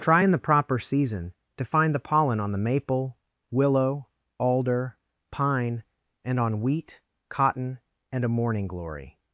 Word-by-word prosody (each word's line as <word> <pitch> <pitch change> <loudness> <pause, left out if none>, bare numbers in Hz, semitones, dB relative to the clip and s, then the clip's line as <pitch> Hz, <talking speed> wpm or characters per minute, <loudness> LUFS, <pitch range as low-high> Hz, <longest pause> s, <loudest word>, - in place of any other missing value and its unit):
Try 165 +3 +6
in 195 0 +6
the 170 - +5
proper 145 -5 +3
season 110 -10 -1 0.2
to 130 - -3
find 155 +4 +3
the 145 - 0
pollen 145 -5 +2
on 100 0 -3
the - - -3
maple, 130 +2 -1 0.3
willow, 135 0 +2 0.3
alder, 125 -1 0 0.3
pine, 125 -5 -1 0.4
and 125 0 -1
on 110 -2 0
wheat, 145 +6 -3 0.3
cotton, 130 -2 0 0.3
and 130 -2 -3
a 120 - +1
morning 115 -4 0
glory. 80 -6 -10
130 Hz, 150 wpm, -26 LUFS, 115-140 Hz, 0.4 s, Try